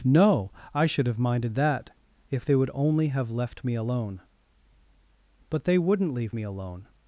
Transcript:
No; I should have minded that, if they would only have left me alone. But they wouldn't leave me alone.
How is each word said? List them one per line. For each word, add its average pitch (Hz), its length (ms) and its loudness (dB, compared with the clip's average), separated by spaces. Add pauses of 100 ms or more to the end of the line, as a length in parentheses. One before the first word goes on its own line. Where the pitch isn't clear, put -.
No; 139 480 4 (220)
I 147 120 2
should 143 220 0
have 113 120 -2
minded 120 360 -2
that, 135 340 -2 (400)
if 131 160 -4
they 143 100 4
would 131 180 2
only 156 340 2
have 131 240 -2
left 117 320 -6
me 123 120 -2
alone. 113 460 -4 (1300)
But 151 160 -4
they 180 120 2
wouldn't 180 360 0
leave 120 220 -4
me 113 100 -4
alone. 95 460 -8 (180)